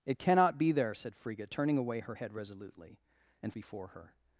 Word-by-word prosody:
"It 135 -2 -2
cannot 180 -1 +6
be 160 +1 +4
there," 135 -8 +1
said 115 0 -8
Frigga, 110 0 -9
turning 145 +3 +1
away 120 -3 -2
her 115 0 -10
head 105 0 -10
resolutely, 100 -2 -13 0.4
and - - -7
before 105 -3 -12
her. 80 -3 -20
115 Hz, 190 wpm, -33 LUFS, 105-140 Hz, 0.4 s, cannot